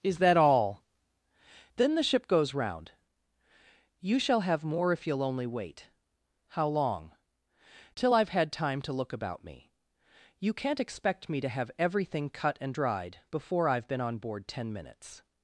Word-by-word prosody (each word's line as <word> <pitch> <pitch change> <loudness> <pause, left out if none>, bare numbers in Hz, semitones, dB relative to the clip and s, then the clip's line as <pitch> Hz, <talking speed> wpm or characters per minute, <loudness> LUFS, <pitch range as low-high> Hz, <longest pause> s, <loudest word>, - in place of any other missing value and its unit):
Is 190 -2 +1
that 180 0 +7
all? 130 -11 +6 0.9
Then 265 +6 +4
the 320 -4 +3
ship 255 - +2
goes 155 -7 +4
round."" 100 - -5 1.1
You 205 +7 +1
shall 255 -3 +4
have 165 -6 0
more 170 +3 +1
if 165 - -6
you'll 135 -4 0
only 130 -1 -3
wait." 120 -8 -8 0.6
"How 155 -1 -1
long?"" 115 - -2 0.8
Till 250 -1 +4
I've 220 -5 +5
had 165 -5 +2
time 140 -3 -2
to 145 - -6
look 130 -1 -4
about - - -7
me. - - -19 0.7
You 210 +3 +1
can't 280 +5 -2
expect 195 -6 -3
me 145 -4 -2
to 135 - -2
have 125 -2 -4
everything 170 -4 0
cut 150 +1 -2
and 135 -1 -5
dried 95 -11 -2
before 160 +2 0
I've 120 -3 0
been 135 -2 -3
on 115 -1 -3
board 105 -3 -9
ten 115 -4 -6
minutes. 70 -11 -14
150 Hz, 165 wpm, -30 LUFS, 125-180 Hz, 1.1 s, that